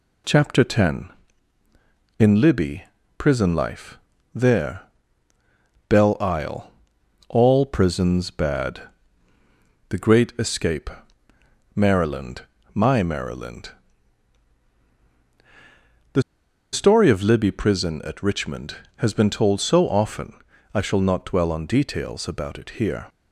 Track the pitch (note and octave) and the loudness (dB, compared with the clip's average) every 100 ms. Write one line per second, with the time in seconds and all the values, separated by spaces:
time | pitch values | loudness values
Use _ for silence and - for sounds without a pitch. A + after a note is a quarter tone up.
0 | _ _ - D3 C#3+ - A#2+ - F2+ B1+ | _ _ 0 2 4 2 2 2 0 0
1 | - - _ _ _ _ _ _ _ _ | -12 -20 _ _ _ _ _ _ _ _
2 | _ _ G#2+ G#2 D3+ B2 D2 D2 - _ | _ _ 4 6 4 2 -4 -8 -16 _
3 | _ _ D3+ B2 F#2+ E2 A#1 - - - | _ _ 0 2 0 0 -4 -8 -20 -20
4 | _ _ _ - B2 A2 C#2 F#2 - _ | _ _ _ 0 2 2 -2 -10 -20 _
5 | _ _ _ _ _ _ _ _ _ G#2 | _ _ _ _ _ _ _ _ _ 4
6 | G#2 G#2 G2 E2 C#2+ C#2+ - _ _ _ | 4 2 -2 -4 -6 -10 -16 _ _ _
7 | _ _ _ A#2 B2 C3+ C#3 - F#2 - | _ _ _ 2 4 4 0 2 0 2
8 | F2+ F2+ F2+ - D#2 C2+ C2 - - _ | 0 0 -2 -4 -4 -2 -6 -10 -20 _
9 | _ _ _ _ _ _ _ _ _ F#2+ | _ _ _ _ _ _ _ _ _ -4
10 | - A2+ A#2 - A2+ - - D#2 - - | 4 4 4 -4 -8 -4 -4 -4 -10 -20
11 | _ _ _ _ _ _ _ - G2+ F#2+ | _ _ _ _ _ _ _ 0 2 2
12 | D#2+ C#2 B1+ - - _ _ - A#2 C3 | 0 -6 -12 -16 -20 _ _ 0 2 2
13 | F2 D2 B1 B1 A#1+ A#1 - - _ _ | 0 -4 -8 -10 -12 -14 -20 -20 _ _
14 | _ _ _ _ _ _ _ _ _ _ | _ _ _ _ _ _ _ _ _ _
15 | _ _ _ _ _ - - _ _ _ | _ _ _ _ _ -20 -20 _ _ _
16 | _ C#3 - _ _ _ _ - G3 A3 | _ -4 -4 _ _ _ _ 0 4 6
17 | F#3+ F#2+ G2 A#2 G2+ - A2 F#2+ F2 D#2 | 4 4 2 2 2 0 -2 0 -4 -6
18 | - - G2+ - - C2+ C#2 - - _ | -10 -6 -4 -4 -8 -10 -12 -18 -20 _
19 | A2+ A2 G#2 - G#2 G2+ - E3+ F3+ G2+ | -4 0 0 2 0 0 2 2 2 0
20 | G#2+ - - - _ _ _ A2 - G2+ | -2 -6 -14 -16 _ _ _ -6 -2 0
21 | F#2+ F#2 - F#2+ E2+ D#2+ D#2+ A#2+ C#3+ E2 | 0 -2 -2 -2 -2 -4 -2 -2 -2 -6
22 | C2 A#1+ - E2 D2 - - - G#2 A#1+ | -8 -10 -10 -8 -10 -10 -16 -4 -4 -4
23 | - _ _ | -12 _ _